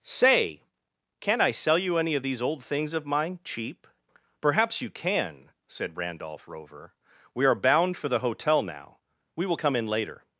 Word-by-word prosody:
"Say, - - +4 0.6
can't - - +1
I - - +5
sell 155 +1 +3
you 180 -1 0
any 165 -2 +1
of 140 - -1
these 130 -3 -4
old 135 +1 -2
things 150 +3 -3
of 160 -2 -3
mine 155 +5 -1
cheap?" 115 0 -7 0.5
"Perhaps - - +2
you - - -6
can," 65 -2 -3 0.2
said 80 - -7
Randolph 80 -3 -8
Rover. 80 -1 -15 0.4
"We - - -1
are - - +6
bound 180 +1 +3
for 145 - -4
the 125 - +1
hotel 130 +5 +1
now. 75 -8 -12 0.4
We 175 +4 -2
will 170 -3 -1
come 145 -4 0
in 115 -3 -1
later." 110 0 -4
145 Hz, 180 wpm, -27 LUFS, 110-160 Hz, 0.6 s, are